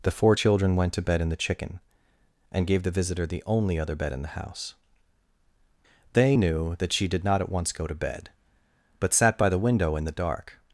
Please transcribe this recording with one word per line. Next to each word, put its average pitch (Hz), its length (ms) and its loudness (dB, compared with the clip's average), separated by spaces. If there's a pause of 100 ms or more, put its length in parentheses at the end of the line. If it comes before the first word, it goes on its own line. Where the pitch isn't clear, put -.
The 92 80 2
four 110 240 4
children 98 420 4
went 90 200 0
to - 80 -4
bed 85 200 0
in 82 80 0
the 82 80 -4
chicken, - 440 -8 (680)
and 90 160 0
gave 95 160 2
the 92 80 -2
visitor 87 360 -2
the 85 200 -6
only 101 320 0
other 78 160 -4
bed 76 180 -4
in 65 80 -8
the 78 80 -8
house. - 460 -12 (1400)
They 135 240 6
knew 82 420 2
that - 160 -2
she 98 160 0
did 90 160 -2
not 98 160 2
at 87 80 -4
once 90 240 -4
go 82 140 -6
to 80 80 -6
bed, 71 360 -8 (680)
but 95 120 0
sat 113 260 4
by 98 100 4
the 92 100 2
window 92 380 2
in 78 80 -2
the 76 80 -4
dark. - 460 -6 (140)